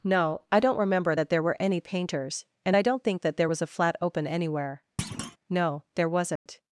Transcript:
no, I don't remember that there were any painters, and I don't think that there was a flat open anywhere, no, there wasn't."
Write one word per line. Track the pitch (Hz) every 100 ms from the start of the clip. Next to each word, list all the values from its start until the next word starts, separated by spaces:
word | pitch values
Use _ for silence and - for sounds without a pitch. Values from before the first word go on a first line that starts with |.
no, | 190 185 160 156 _
I | 208
don't | 254 -
remember | 196 185 170
that | 156 151
there | 165
were | 165 -
any | 196 175
painters, | - 185 180 151 131 - - _
and | 185
I | 202
don't | 220 254
think | - 185
that | 160 151
there | 165
was | 160
a | 160
flat | - 170 -
open | 175 165 147
anywhere, | 170 165 151 143 139 _ - - - - _ _
no, | 180 170 147 _
there | - 165
wasn't." | 175 175 156 - - _